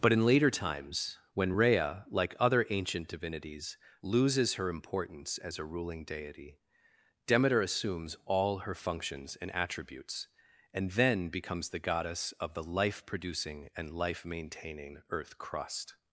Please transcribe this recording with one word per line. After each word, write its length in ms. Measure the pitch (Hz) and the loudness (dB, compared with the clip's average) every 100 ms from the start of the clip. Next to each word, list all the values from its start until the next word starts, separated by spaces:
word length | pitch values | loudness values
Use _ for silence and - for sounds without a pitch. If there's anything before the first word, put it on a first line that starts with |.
But 100 | 117 | 6
in 140 | 113 | 6
later 240 | 113 139 147 | 8 6 6
times, 680 | - 95 73 71 82 - - _ | 2 -2 -4 -6 -6 -6 -10 _
when 180 | - 92 | 0 2
Rhea, 540 | 92 120 104 76 87 - | 4 6 6 2 -2 -4
like 240 | 98 90 - | 0 0 4
other 260 | 123 123 107 | 4 4 2
ancient 400 | 98 90 90 80 | 0 -2 -4 -6
divinities, 680 | 80 82 80 78 76 - - - _ | -6 -6 -6 -8 -10 -12 -12 -20 _
loses 520 | 92 117 135 135 117 | 2 4 4 4 2
her 140 | - 92 | 2 -2
importance 720 | 82 - 98 85 76 71 - | -2 -4 -4 -4 -8 -10 -8
as 200 | 87 - | -8 -8
a 60 | |
ruling 400 | 78 85 85 80 | -6 -4 -4 -6
deity, 540 | 76 78 73 71 71 - _ _ _ _ _ _ | -8 -8 -8 -12 -16 -18 _ _ _ _ _ _
Demeter 380 | - 120 135 123 | 2 4 6 4
assumes 520 | 95 - 110 87 82 - - | 4 0 -2 -2 -6 -12 0
all 320 | 95 101 98 | 4 4 0
her 160 | 101 | -4
functions 640 | 92 92 85 - 69 76 - | -4 -2 -2 -6 -8 -12 -8
and 140 | 92 | -6
attributes, 760 | 90 87 - - 65 - - - _ _ _ _ | -2 -2 -4 -8 -12 -10 -10 -10 _ _ _ _
and 200 | - 95 | -4 0
then 400 | 95 127 104 85 | 4 4 4 0
becomes 400 | 92 - 87 - | -4 -4 -4 -4
the 80 | 87 | -4
goddess 540 | 87 85 82 85 - | 0 0 -2 -4 -8
of 240 | - 82 | -6 -6
the 100 | 78 | -4
life 420 | 80 90 104 101 - | -2 2 2 0 -8
producing 640 | 95 90 82 80 73 71 - | -6 -4 -6 -6 -8 -10 -8
and 180 | 80 | -8
life 320 | 82 87 85 87 | -2 -2 -2 -6
maintaining 760 | 85 78 - 82 76 71 71 _ | -6 -6 -10 -10 -10 -12 -14 _
earth 280 | 85 73 - | -6 -6 -12
crust. 560 | - 76 71 - - - _ | -8 -6 -6 -10 -12 -18 _